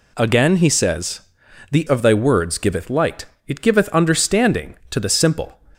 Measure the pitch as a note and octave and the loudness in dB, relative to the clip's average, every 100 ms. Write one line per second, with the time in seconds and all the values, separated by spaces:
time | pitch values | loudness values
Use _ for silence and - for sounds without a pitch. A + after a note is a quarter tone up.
0 | _ - A2+ A#2 D3 F#3 E3 - F#2+ D#2+ | _ -4 0 2 2 4 2 2 -2 -2
1 | F2 - _ _ _ - - D3 D#3+ B2+ | -8 -12 _ _ _ -20 -4 -2 0 2
2 | A2+ G#2+ C3 A2 E2+ - G2+ F2+ - C3+ | 4 4 2 0 0 -2 -2 -4 -6 -4
3 | D#3+ - - _ - C#3+ A3 G#3+ - D#3+ | -4 -6 -20 _ -12 -2 2 2 2 0
4 | E3 D#3+ - G#3 A#3+ A2 C2+ - - - | 0 0 0 0 0 -2 -8 -20 -8 -6
5 | G2 - E3 - - _ _ | -2 2 0 0 -10 _ _